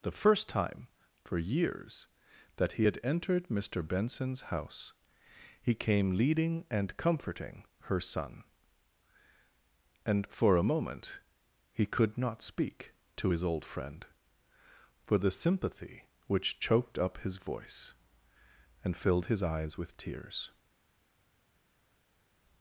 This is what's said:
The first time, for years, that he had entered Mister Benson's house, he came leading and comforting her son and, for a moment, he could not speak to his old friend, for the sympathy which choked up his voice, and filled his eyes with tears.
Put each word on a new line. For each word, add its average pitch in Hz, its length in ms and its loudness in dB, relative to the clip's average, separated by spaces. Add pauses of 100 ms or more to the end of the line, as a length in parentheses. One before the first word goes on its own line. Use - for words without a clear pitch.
The 95 80 0
first - 380 2
time, - 380 -2 (360)
for - 140 -2
years, 90 680 -2 (480)
that 90 180 2
he 107 120 2
had 104 200 4
entered 175 480 0
Mister 101 320 -2
Benson's 123 600 -2
house, - 500 -6 (680)
he 120 140 0
came 98 420 4
leading 160 540 2
and 101 260 -2
comforting - 680 -4 (240)
her 92 100 2
son 71 460 -4 (1600)
and, 101 240 2
for 101 280 6
a 85 60 6
moment, 104 580 -2 (500)
he 107 140 0
could 107 320 0
not 123 240 -4
speak - 540 -4 (220)
to 92 160 2
his 85 120 2
old 82 220 0
friend, 73 420 -10 (960)
for 104 160 2
the 95 120 4
sympathy - 760 -2 (220)
which - 320 0
choked - 360 2
up 90 200 0
his 95 220 -4
voice, - 560 -8 (880)
and 90 120 0
filled 90 300 4
his 98 160 0
eyes 80 340 -2
with - 200 -10
tears. - 560 -8 (2000)